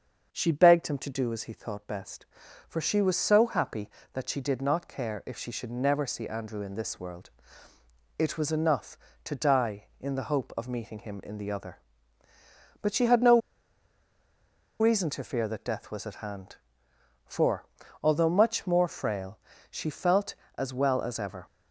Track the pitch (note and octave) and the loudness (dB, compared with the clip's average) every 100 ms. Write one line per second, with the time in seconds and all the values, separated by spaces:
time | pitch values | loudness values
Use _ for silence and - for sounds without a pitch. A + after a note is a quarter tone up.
0 | _ _ _ - E3+ D3 F3 F3 - C#3+ | _ _ _ -2 -2 8 10 10 4 -4
1 | - C3 A#2+ A2+ - A2 - G#2 - G2+ | -4 -2 -2 -2 -8 -10 -8 -8 -6 -8
2 | - - - - - - - E3 - G#3 | -8 -18 -20 -20 -20 -20 -8 -6 0 2
3 | F#3+ F3 - G#3 A#3 F#3 C3+ A2 G#2 - | 2 0 4 4 6 0 -2 -4 -8 -14
4 | - - - C#3+ C3 B2+ C#3 E3 - - | -10 -8 -6 -4 -2 -2 0 -2 -2 -6
5 | A#2 G#2+ - A#2 - - A2+ B2 C#3 C#3+ | -4 -4 -8 -10 -8 -8 -6 -2 0 0
6 | C#3 - A2 A2+ A2 G#2+ G2+ G2 - - | -2 -6 -6 -6 -6 -6 -6 -6 -6 -6
7 | F2+ F2 - _ - - - _ _ _ | -8 -10 -16 _ -20 -20 -20 _ _ _
8 | _ - D#3+ - D3 D#3 D#3+ C3 - - | _ -4 -4 -2 -2 0 2 0 -2 -20
9 | - _ - C#3 D3+ C3+ A#2 G2+ - _ | -20 _ -10 -2 2 2 2 -6 -16 _
10 | C#3 C3 A#2 C#3+ - - A#2 B2 A2+ G#2+ | -6 -4 -2 -2 -2 -8 -4 -6 -6 -10
11 | A2+ G2+ - G#2 G2+ G2+ F#2 - _ _ | -10 -10 -8 -8 -4 -6 -8 -16 _ _
12 | _ _ _ - - - - _ G#3 - | _ _ _ -20 -20 -20 -20 _ -4 0
13 | A#3+ A#3+ A#3+ A#3+ _ _ _ _ _ _ | 4 6 8 6 _ _ _ _ _ _
14 | _ _ _ _ _ _ _ _ A3+ G#3+ | _ _ _ _ _ _ _ _ 2 2
15 | E3+ C#3+ B2 B2 A2 G#2+ - A#2+ - G#2 | -2 -4 -4 -2 0 -2 -4 -4 -6 -8
16 | G#2 - G#2+ G2+ F#2+ - _ _ _ _ | -8 -8 -8 -8 -12 -20 _ _ _ _
17 | _ _ _ - D3 F#2+ - _ - - | _ _ _ 0 2 0 -6 _ -20 -2
18 | D3+ D#3 E3 F3+ A3+ - - F3 F3 - | 0 2 2 4 4 2 0 2 2 -2
19 | B2 G2+ F#2+ G2 _ - _ - D#3 - | -2 -2 -6 -12 _ -20 _ -8 -6 -2
20 | F3+ F#3+ G3 - _ - B2+ B2+ C#3 C3 | 2 2 0 -16 _ -6 -6 0 0 0
21 | B2 A#2+ G2+ F#2+ F#2 _ _ | -2 -4 -6 -8 -16 _ _